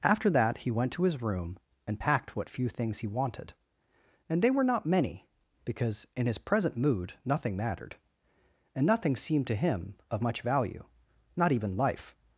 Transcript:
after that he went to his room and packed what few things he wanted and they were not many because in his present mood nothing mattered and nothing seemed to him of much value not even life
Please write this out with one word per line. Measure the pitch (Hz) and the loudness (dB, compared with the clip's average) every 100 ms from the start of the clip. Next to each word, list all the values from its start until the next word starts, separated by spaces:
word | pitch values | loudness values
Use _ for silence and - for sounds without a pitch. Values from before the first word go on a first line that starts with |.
after | 160 208 208 | 4 2 4
that | 147 113 - | 4 2 0
he | 127 | -2
went | 113 127 | 0 0
to | - | 0
his | 185 143 | -2 0
room | 113 92 85 92 _ _ | -2 -2 -4 -10 _ _
and | - 107 | -8 -2
packed | - 143 - | 0 0 0
what | - 123 | -8 -6
few | - 123 | -4 -4
things | - 117 104 | -2 -4 -4
he | 107 | -6
wanted | 110 131 - - - _ _ _ _ _ _ _ | -4 -4 -6 -16 -20 _ _ _ _ _ _ _
and | 170 | 2
they | 233 | 2
were | 269 | 4
not | 254 247 | 2 2
many | 156 185 113 76 _ _ _ _ | 2 2 2 -4 _ _ _ _
because | - 107 120 104 - | -8 -2 -2 -2 -6
in | - 123 | -2 0
his | 110 | -2
present | - 214 175 117 | 2 2 2 0
mood | 143 104 90 - | 0 0 -4 -8
nothing | 123 139 117 95 | -2 -2 0 -2
mattered | 113 92 - - _ _ _ _ _ _ _ | -2 -4 -8 -18 _ _ _ _ _ _ _
and | - 156 | 0 2
nothing | - 151 | 2 2
seemed | 127 - 151 123 | 0 0 0 0
to | |
him | 104 170 101 92 - _ | 0 0 0 -4 -14 _
of | 104 | -2
much | 120 - | 0 -2
value | 120 139 104 - - _ _ _ _ - | 0 0 0 -6 -16 _ _ _ _ 0
not | 170 | 2
even | 123 101 95 | 2 0 0
life | 143 175 - _ _ | 0 0 -12 _ _